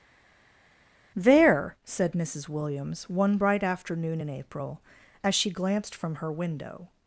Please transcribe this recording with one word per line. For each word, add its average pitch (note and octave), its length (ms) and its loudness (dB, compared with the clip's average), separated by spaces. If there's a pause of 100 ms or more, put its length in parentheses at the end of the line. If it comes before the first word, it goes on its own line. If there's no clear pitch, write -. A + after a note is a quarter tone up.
(1160)
"There!" A#3 680 6
said F3+ 320 -2
Missus D#3+ 340 -4
Williams, D3+ 580 -6
one G3 300 0
bright G3+ 260 0
afternoon E3 560 -4
in D#3 140 -6
April, C3+ 500 -10 (440)
as G3 100 2
she - 140 0
glanced F#3+ 460 -2
from D#3+ 220 -6
her D#3+ 140 -6
window. E3 600 -8 (160)